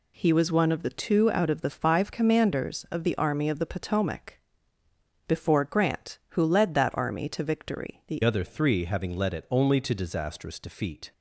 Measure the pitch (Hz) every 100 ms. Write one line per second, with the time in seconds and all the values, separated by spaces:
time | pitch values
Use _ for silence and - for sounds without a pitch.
0 | _ - 175 160 165 165 160 160 127 -
1 | - 208 220 - 175 151 147 - 156 165
2 | 202 - 226 226 220 143 - - - 170
3 | 165 - 151 147 151 156 165 - - 214
4 | 185 - - _ _ _ _ _ _ _
5 | _ _ - 160 - 151 143 208 175 -
6 | - - _ - 160 185 214 139 127 -
7 | 123 98 139 - 151 156 - - - _
8 | _ 160 117 104 87 - 151 98 85 98
9 | 90 90 95 85 - 127 139 139 - 98
10 | 87 90 76 - 82 - 85 - 92 73
11 | - _